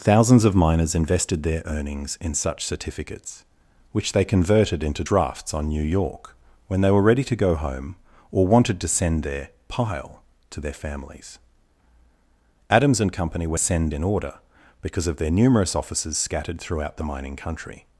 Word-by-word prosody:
Thousands 115 +2 +7
of 105 -3 +4
miners 80 -2 +3
invested 85 0 0
their 80 0 -2
earnings 70 -2 -6
in 80 - -6
such 70 - -2
certificates, - - -9 0.5
which - - -2
they 95 - +3
converted 95 -1 +3
into 75 -2 -4
drafts - - -1
on 75 -1 -4
New 75 0 -3
York, 90 +5 -3 0.3
when 95 0 0
they 95 0 +4
were 100 0 +5
ready 115 +6 +5
to 125 -1 -2
go 90 -7 +1
home 70 -3 -8 0.3
or 95 -1 +3
wanted 115 -2 +5
to 90 - -5
send 80 -3 +1
their 70 -1 -7 0.2
"pile" - - -6 0.3
to - - -11
their - - -8
families. 70 -2 -12 1.3
Adams 135 -6 +6
and 100 -3 +1
Company 85 -1 -5
were 80 0 -3
send 80 -3 +1
in 75 +2 -5
order, 90 -8 -3 0.4
because - - -5
of - - -3
their 80 - -2
numerous 110 +1 +4
offices 80 -1 -3
scattered - - -3
throughout 75 -1 -6
the 75 -2 -6
mining 70 0 -10
country. 80 +2 -11
85 Hz, 165 wpm, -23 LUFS, 75-100 Hz, 1.3 s, Thousands